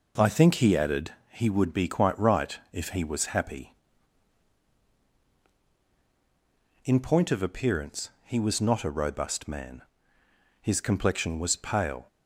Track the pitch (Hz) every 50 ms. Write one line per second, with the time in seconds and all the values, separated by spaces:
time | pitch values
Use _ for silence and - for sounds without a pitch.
0 | _ _ _ - 107 107 - - 160 170 165 - 127 107 90 76 73 73 73 71
1 | 82 - - _ _ _ - - 117 110 95 101 98 85 - 101 92 85 - -
2 | 104 95 - - 104 113 104 82 69 - - - _ _ - 92 78 - - 92
3 | 82 76 78 73 - - - 101 85 - 73 67 64 - _ _ _ _ _ _
4 | _ _ _ _ _ _ _ _ _ _ _ _ _ _ _ _ _ _ _ _
5 | _ _ _ _ _ _ _ _ _ _ _ _ _ _ _ _ _ _ _ _
6 | _ _ _ _ _ _ _ _ _ _ _ _ _ _ _ _ _ - 127 127
7 | 131 - 151 170 175 - 139 98 95 90 - - - 127 101 78 71 73 - -
8 | - - _ _ _ - 123 120 107 107 98 - 107 113 117 107 - 80 71 78
9 | 76 73 69 - 71 - - - - - 78 71 65 64 64 64 - _ _ _
10 | _ _ _ _ _ _ _ _ _ _ _ _ _ 113 98 - - - 101 92
11 | - 98 - - - 87 80 80 85 82 - - - - - 107 92 76 67 62
12 | 60 _ _ _ _